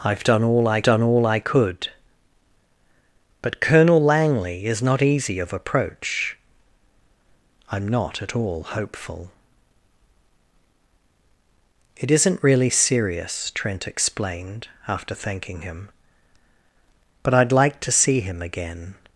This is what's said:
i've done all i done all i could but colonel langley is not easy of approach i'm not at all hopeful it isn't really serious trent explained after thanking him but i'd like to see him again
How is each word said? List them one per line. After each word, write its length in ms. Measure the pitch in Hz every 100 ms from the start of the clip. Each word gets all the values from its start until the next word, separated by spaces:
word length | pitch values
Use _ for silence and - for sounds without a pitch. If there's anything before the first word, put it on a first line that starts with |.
i've 220 | 104 104
done 200 | - 110
all 240 | 113 120 117
i 140 | 110
done 200 | 120 110
all 240 | 117 120 117
i 140 | 110
could 500 | - 139 104 90 - - _ _ _ _ _ _ _ _ _ _ _ _ _ _ 120
but 140 | -
colonel 420 | - 160 165 165
langley 640 | 147 151 156 127 90 87
is 180 | 104 110
not 180 | 127 131
easy 380 | 139 143 - 92
of 140 | 87
approach 840 | 95 - 139 92 - - - - - _ _ _ _ _ _ _ _ _ _ _ _ _
i'm 160 | 98 101
not 340 | 120 95 -
at 140 | -
all 280 | 120 110 82
hopeful 680 | 78 110 101 - - 85 90 _ _ _ _ _ _ _ _ _ _ _ _ _ _ _ _ _ _ _ _ _ _ _ _ _ _
it 160 | - 131
isn't 320 | 151 196 180
really 260 | 139 131 127
serious 840 | - - 123 101 85 - - -
trent 360 | - 107 95 -
explained 800 | - - - 98 87 92 107 - -
after 300 | - 95 -
thanking 460 | 98 110 95 - 90
him 300 | 87 82 101 _ _ _ _ _ _ _ _ _ _ _ _ _
but 100 | -
i'd 200 | 127 120
like 260 | 131 143 -
to 120 | -
see 260 | - - 131
him 240 | 95 87
again 540 | 85 90 85 85 87 98 _